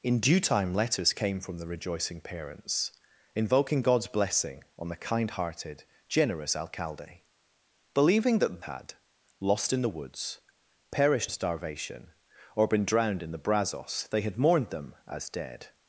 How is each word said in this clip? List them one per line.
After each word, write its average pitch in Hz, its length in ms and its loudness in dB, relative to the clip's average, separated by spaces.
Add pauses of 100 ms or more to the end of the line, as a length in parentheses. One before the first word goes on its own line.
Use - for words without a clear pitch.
In 123 160 2
due 143 200 4
time 95 340 2
letters 104 400 0
came 98 260 -2
from 87 200 -8
the 82 80 -6
rejoicing 85 540 -6
parents - 720 -6 (440)
invoking 131 460 2
God's 123 260 4
blessing 92 540 -2 (160)
on 85 120 -6
the 85 60 -4
kind 113 360 -2
hearted, 82 540 -6 (240)
generous 90 440 0
Alcalde. 80 680 -8 (720)
Believing 214 460 6
that 90 260 0
had, - 340 -10 (440)
lost 98 320 2
in 127 120 0
the 104 120 -2
woods, - 440 -10 (520)
perished 143 400 2
starvation, 80 840 -6 (420)
or 107 120 4
been 104 160 4
drowned 107 380 2
in 80 100 -6
the 82 60 -4
Brazos, 95 720 -2
they 110 140 0
had 101 180 -4
mourned 151 320 4
them 73 240 -8 (100)
as - 240 -10
dead. 67 380 -10 (220)